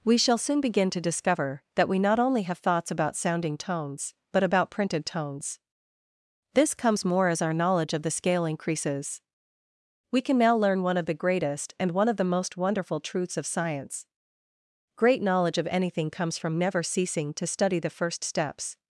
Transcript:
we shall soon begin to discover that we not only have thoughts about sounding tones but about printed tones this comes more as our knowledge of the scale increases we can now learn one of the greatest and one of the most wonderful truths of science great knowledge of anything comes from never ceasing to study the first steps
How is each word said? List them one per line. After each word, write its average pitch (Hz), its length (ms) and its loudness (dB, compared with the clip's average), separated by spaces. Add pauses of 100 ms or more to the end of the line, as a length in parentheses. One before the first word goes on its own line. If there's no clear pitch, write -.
we 233 140 4
shall 233 220 2
soon 285 220 0
begin 208 300 2
to 180 100 -4
discover 160 600 -2 (140)
that - 120 4
we 190 120 2
not 208 200 4
only 247 240 2
have 180 140 -4
thoughts 175 320 0
about 160 260 -2
sounding 170 400 -2
tones 147 600 -8 (160)
but 190 100 2
about 185 300 2
printed 190 340 -2
tones 147 540 -8 (960)
this - 180 6
comes 214 320 0
more 185 220 4
as 165 120 0
our 160 140 0
knowledge 170 400 2
of 156 80 -2
the 160 80 -2
scale 180 340 0
increases 156 800 -4 (880)
we 254 100 2
can 262 180 2
now 233 180 6
learn 196 240 2
one 180 160 0
of 170 80 0
the 170 80 -2
greatest 165 640 -2
and 180 120 0
one 196 180 2
of 220 80 -2
the 202 60 0
most 180 340 -2
wonderful 180 420 -2
truths - 380 -4
of 156 80 -6
science 160 640 -6 (880)
great 247 260 4
knowledge 180 380 2
of 160 100 -2
anything 180 400 0
comes 165 280 -4
from 160 200 -2
never 175 240 0
ceasing 160 520 -2
to - 120 -4
study 190 320 0
the 160 140 -4
first - 320 -4
steps - 540 -6 (220)